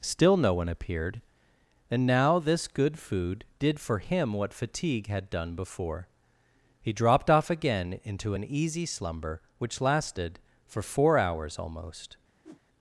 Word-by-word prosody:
Still 185 Hz, +4 st, +6 dB
no 130 Hz, -, +4 dB
one 85 Hz, -1 st, -2 dB
appeared; 85 Hz, +4 st, -5 dB, 0.7 s
and 125 Hz, +1 st, +2 dB
now 135 Hz, +7 st, +6 dB
this 165 Hz, 0 st, +1 dB
good 145 Hz, +3 st, 0 dB
food 95 Hz, -, -4 dB
did 150 Hz, +1 st, +2 dB
for 115 Hz, -6 st, -2 dB
him 175 Hz, -, -1 dB
what 100 Hz, -1 st, -3 dB
fatigue 120 Hz, -, -3 dB
had 100 Hz, -1 st, -5 dB
done 85 Hz, -2 st, -5 dB
before. 90 Hz, -1 st, -7 dB, 0.7 s
He -, -, -2 dB
dropped 115 Hz, +7 st, +4 dB
off 155 Hz, +1 st, +7 dB
again 110 Hz, -, -1 dB
into 100 Hz, -1 st, -5 dB
an 100 Hz, +1 st, -3 dB
easy 160 Hz, +5 st, -2 dB
slumber 80 Hz, -, -6 dB, 0.2 s
which 120 Hz, +2 st, -5 dB
lasted 130 Hz, -, 0 dB, 0.3 s
for -, -, -6 dB
four 145 Hz, +1 st, +5 dB
hours 80 Hz, -6 st, -1 dB
almost. 80 Hz, +1 st, -11 dB
110 Hz, 145 wpm, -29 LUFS, 90-150 Hz, 0.7 s, off